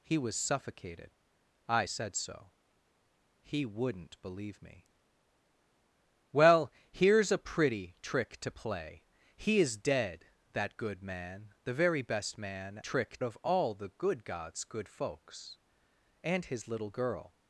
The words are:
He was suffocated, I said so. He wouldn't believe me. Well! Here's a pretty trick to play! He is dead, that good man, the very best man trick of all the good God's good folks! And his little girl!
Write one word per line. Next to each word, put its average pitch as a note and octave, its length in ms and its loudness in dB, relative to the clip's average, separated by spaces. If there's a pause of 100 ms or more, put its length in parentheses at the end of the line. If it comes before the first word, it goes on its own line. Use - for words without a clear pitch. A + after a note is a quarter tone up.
He - 160 0
was A#2+ 180 -2
suffocated, - 760 -6 (560)
I A#2 180 2
said G#2 320 -6
so. - 360 -8 (880)
He D3 240 -2
wouldn't G#2 560 -4
believe G2 400 -8
me. - 260 -20 (1400)
Well! D#3+ 400 8 (200)
Here's G3+ 400 6
a F#3+ 80 4
pretty A2 640 0
trick - 400 -4
to B2+ 100 -4
play! F2 540 -8 (300)
He G#3+ 240 2
is B2 180 4
dead, G#2+ 480 0 (280)
that G#2 240 -4
good G2+ 240 -6
man, F#2+ 520 -10 (120)
the B2+ 80 -4
very D#3+ 280 2
best A2 360 -4
man G2 440 -8
trick - 420 -2
of A#2 200 -4
all E3 320 2
the G2+ 140 -8
good E3+ 360 -2
God's E2 400 -8
good G#2+ 240 -8
folks! - 680 -8 (680)
And F3 220 -2
his B2 220 -6
little A2 240 -6
girl! A#2 440 -4 (140)